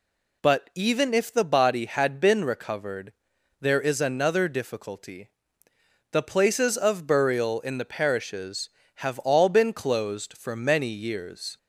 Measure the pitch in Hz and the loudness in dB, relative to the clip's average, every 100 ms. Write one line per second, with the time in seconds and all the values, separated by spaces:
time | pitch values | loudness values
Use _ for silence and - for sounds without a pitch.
0 | _ _ _ _ 147 139 _ - 214 240 | _ _ _ _ 2 2 _ -4 0 2
1 | 277 233 226 240 175 139 127 123 113 - | 2 0 0 -2 2 4 4 2 -4 0
2 | 139 139 185 214 147 110 - 104 101 98 | -2 2 2 4 0 -4 -6 -8 -6 -10
3 | 98 _ _ _ _ _ 135 139 147 135 | -12 _ _ _ _ _ 0 2 0 0
4 | 143 131 147 175 180 131 120 110 - 98 | -2 0 0 0 0 -2 -6 -12 -12 -14
5 | - 92 101 _ _ _ _ _ _ _ | -14 -18 -18 _ _ _ _ _ _ _
6 | _ 160 151 190 202 214 247 214 202 196 | _ -4 0 2 2 2 0 2 0 0
7 | 147 143 135 123 113 113 131 131 117 - | 2 2 4 2 -2 -2 -4 -6 -8 -2
8 | 151 120 - 98 95 98 - _ _ - | 0 0 -4 -10 -10 -10 -12 _ _ -8
9 | 135 123 135 147 185 202 226 - 139 117 | -6 -4 2 4 6 4 2 -2 0 0
10 | 104 104 - - - 113 127 156 127 107 | -2 -6 -10 -12 -10 -4 0 0 0 -6
11 | 110 107 90 - - - | -6 -6 -8 -12 -14 -14